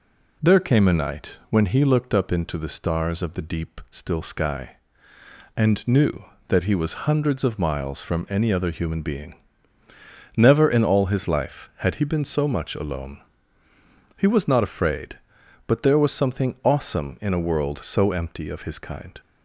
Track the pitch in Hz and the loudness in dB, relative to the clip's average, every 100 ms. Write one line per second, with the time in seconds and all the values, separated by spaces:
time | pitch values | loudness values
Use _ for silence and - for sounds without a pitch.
0 | _ _ _ _ 156 185 185 113 98 85 | _ _ _ _ 4 4 4 4 6 4
1 | 69 69 - - _ 110 101 123 143 127 | 0 -6 -14 -20 _ 2 2 2 4 2
2 | - 104 - 87 82 82 78 - 90 82 | 2 0 0 -2 -2 -6 -6 -6 -2 -2
3 | 82 82 85 87 78 82 80 - - - | -2 -4 -6 -6 -6 -6 -6 -12 -16 -14
4 | - 82 - - 76 69 64 _ _ _ | -4 -4 -4 -4 -4 -4 -10 _ _ _
5 | _ - - - - - 110 104 - 127 | _ -20 -20 -20 -12 0 2 2 2 2
6 | 147 - - _ - 95 92 98 80 - | 2 -2 -16 _ 0 0 2 0 0 -2
7 | - 151 147 135 123 104 82 73 69 69 | -2 0 0 0 -2 0 -2 -2 -4 -8
8 | - 85 87 98 113 92 90 82 82 80 | -4 -4 -2 -2 0 0 -2 -2 -4 -2
9 | 76 71 78 - _ _ _ _ _ - | -4 -8 -10 -18 _ _ _ _ _ -20
10 | - - - - 120 147 156 117 92 101 | -20 -20 -8 4 6 6 4 4 4 2
11 | 92 101 - 73 67 - - - 95 - | 2 -2 0 -2 -4 -12 -20 -4 -4 -2
12 | 147 156 143 - 147 101 76 - 76 67 | -4 -2 -2 -2 0 -2 -4 -8 -6 -6
13 | 67 71 _ _ _ _ _ _ _ _ | -8 -14 _ _ _ _ _ _ _ _
14 | _ _ 196 220 - 127 104 - 82 71 | _ _ 2 2 2 2 0 0 -2 -2
15 | - - _ _ _ _ - 113 135 147 | -10 -18 _ _ _ _ -4 2 4 4
16 | 147 - 131 - 131 - 123 143 - 85 | 2 0 -2 -2 -4 0 0 0 -2 -4
17 | 71 - 104 90 85 80 71 71 - - | -4 -6 -2 -2 0 -2 -2 -6 -4 0
18 | 101 90 82 - 80 80 - - - 73 | 0 0 -6 -8 -10 -8 -8 -10 -10 -14
19 | 90 - _ _ | -14 -20 _ _